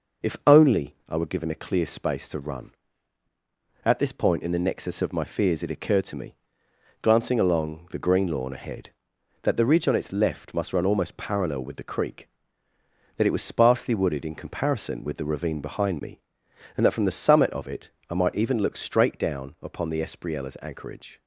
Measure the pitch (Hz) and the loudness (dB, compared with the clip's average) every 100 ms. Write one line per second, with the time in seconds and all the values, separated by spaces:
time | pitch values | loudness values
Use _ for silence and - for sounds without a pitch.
0 | _ _ 110 - - 147 156 92 69 _ | _ _ -6 2 8 8 8 4 0 _
1 | _ 80 80 90 82 78 - 95 80 - | _ -4 -2 -4 -4 -6 -2 0 0 -2
2 | 80 71 - 76 71 65 55 _ _ _ | -2 -4 -6 -8 -6 -10 -12 _ _ _
3 | _ _ _ _ _ _ _ _ 113 123 | _ _ _ _ _ _ _ _ 0 2
4 | 131 - 104 82 87 87 90 - - - | 0 0 2 2 0 0 0 -2 -6 -2
5 | 87 85 76 - 98 82 80 76 - 98 | -2 -2 -4 0 0 0 -4 -8 0 0
6 | - 71 55 _ _ _ _ _ _ _ | 0 -8 -10 _ _ _ _ _ _ _
7 | 110 113 117 120 92 85 78 78 82 71 | 2 2 4 2 2 2 -2 -8 -10 -4
8 | 87 92 95 73 65 67 - 58 - _ | 2 2 2 -2 -4 -8 -10 -10 -14 _
9 | _ _ _ _ - 104 117 160 151 113 | _ _ _ _ -2 2 2 4 2 0
10 | - 98 104 - - 85 82 92 90 104 | 0 0 0 -2 -6 -4 -2 0 0 0
11 | 87 - - 101 90 69 65 71 - - | -2 -6 -4 -2 -2 -4 -6 -10 -8 -4
12 | 78 - - _ _ _ _ _ _ _ | -4 -6 -20 _ _ _ _ _ _ _
13 | _ - 104 76 - - 117 120 - 107 | _ 0 0 2 -2 4 4 4 0 0
14 | 92 76 78 78 - - 143 135 - 60 | 0 0 -6 -10 -12 -4 -2 -2 -4 -6
15 | 67 73 76 76 82 78 73 - 101 82 | -6 -4 -2 -2 -2 -4 -6 -2 -2 -2
16 | 52 - _ _ _ _ - - 110 - | -8 -12 _ _ _ _ -10 2 2 4
17 | 101 - - 156 135 71 69 69 - _ | 0 2 4 4 4 -2 -8 -10 -12 _
18 | _ 90 90 98 117 120 98 - - 110 | _ 0 0 0 0 0 0 -2 -2 2
19 | 123 - 87 71 67 - 82 - 82 80 | 2 2 -4 -4 -10 -12 -12 -4 -2 -2
20 | 78 - 85 73 67 - 76 69 62 52 | -4 -6 -6 -4 -6 -10 -12 -10 -12 -12
21 | - - | -18 -20